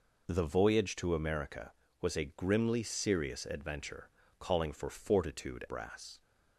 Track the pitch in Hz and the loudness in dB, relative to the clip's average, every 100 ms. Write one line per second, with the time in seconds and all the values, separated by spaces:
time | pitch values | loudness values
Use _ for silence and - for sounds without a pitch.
0 | _ _ - 87 80 92 104 110 95 - | _ _ -2 0 2 6 6 6 2 -2
1 | 90 82 78 78 71 - 57 _ _ _ | 0 2 2 -2 -4 -10 -14 _ _ _
2 | 90 80 71 - 90 107 113 117 107 - | -2 -2 -4 -4 2 4 4 0 -2 -4
3 | 110 92 69 - - 73 76 73 - - | 0 2 0 -6 -8 -6 -6 -6 -8 -12
4 | - _ _ _ - 87 78 - 71 - | -18 _ _ _ 0 2 2 -4 -8 -8
5 | - 101 80 - 69 62 - 62 57 - | 4 4 4 -6 -10 -10 -8 -8 -8 -12
6 | - - _ _ _ | -16 -18 _ _ _